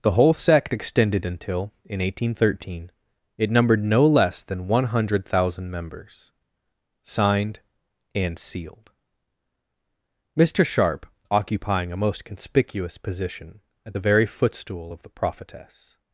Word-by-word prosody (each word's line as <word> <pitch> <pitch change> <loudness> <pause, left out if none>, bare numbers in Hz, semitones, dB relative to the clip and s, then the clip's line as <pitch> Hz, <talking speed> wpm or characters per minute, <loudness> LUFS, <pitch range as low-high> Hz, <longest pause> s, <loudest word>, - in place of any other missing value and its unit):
The 110 - +4
whole 155 - +7
sect 155 -4 +4
extended 105 -4 +1
until, 90 +3 -5
in 100 -3 -7
eighteen 95 +6 -2
thirteen, 95 -5 -1 0.5
it 110 -1 0
numbered 115 -2 +4
no 110 +7 +5
less 145 - +4
than 90 -1 -7
one 120 +4 +3
hundred 105 -5 -1
thousand 90 0 -1
members, 85 -2 -12 0.7
signed 100 +1 0 0.5
and 90 -4 -2
"sealed" 85 -3 -12 1.4
Mister 165 +1 +5
Sharp - - 0 0.2
occupying 100 -3 -1
a 90 - -8
most 105 0 -2
conspicuous 100 - -2
position 90 -1 -8 0.2
at 110 - -15
the 100 - -5
very 105 +3 +4
footstool 85 -3 -4
of 85 - -14
the - - -19
Prophetess. - - -9
100 Hz, 125 wpm, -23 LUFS, 90-110 Hz, 1.4 s, whole